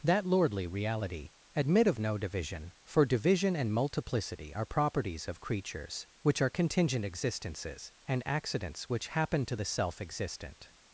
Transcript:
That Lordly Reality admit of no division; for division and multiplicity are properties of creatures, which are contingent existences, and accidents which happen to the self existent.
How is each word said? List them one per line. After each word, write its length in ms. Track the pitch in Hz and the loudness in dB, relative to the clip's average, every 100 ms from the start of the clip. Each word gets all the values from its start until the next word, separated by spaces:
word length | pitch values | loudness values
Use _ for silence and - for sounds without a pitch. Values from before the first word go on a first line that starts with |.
That 220 | 147 196 | 4 2
Lordly 400 | 185 185 160 101 | 4 4 4 2
Reality 640 | 87 98 104 113 98 82 69 - _ | -2 -2 0 -2 -2 -6 -10 -16 _
admit 300 | 156 135 190 | -2 4 6
of 140 | 226 120 | 4 2
no 180 | 107 107 | 0 0
division; 540 | 98 98 80 82 85 - | -2 -2 -4 -6 -10 -14
for 200 | - 156 | 2 4
division 520 | 135 123 139 190 196 170 | 6 6 4 4 2 2
and 160 | 117 | 2
multiplicity 800 | 107 143 - - 117 - 90 78 | 2 0 -2 -2 -2 -2 -8 -8
are 100 | 76 | -6
properties 640 | 110 - 147 - 101 82 - | -2 0 2 0 -2 -6 -8
of 140 | 85 | -8
creatures, 680 | - 107 - 78 73 - - _ | -4 -4 -4 -10 -10 -12 -12 _
which 200 | 151 - | 2 4
are 80 | 131 | 0
contingent 560 | - 170 - 160 123 101 | 2 0 2 2 2 -2
existences, 880 | 85 127 - - 80 80 69 - - - | -2 -2 -2 -8 -8 -10 -12 -16 -14 -2
and 160 | 127 131 | -2 0
accidents 640 | 147 - 117 92 - - | -4 -2 -4 -4 -8 -4
which 180 | 120 - | -4 -2
happen 380 | 160 156 151 120 | -2 2 0 0
to 100 | |
the 100 | 113 | -2
self 360 | 101 - 90 - | -2 0 -2 -2
existent. 680 | 87 - 92 - 73 - - - - | -10 -6 -6 -6 -12 -14 -20 -20 -20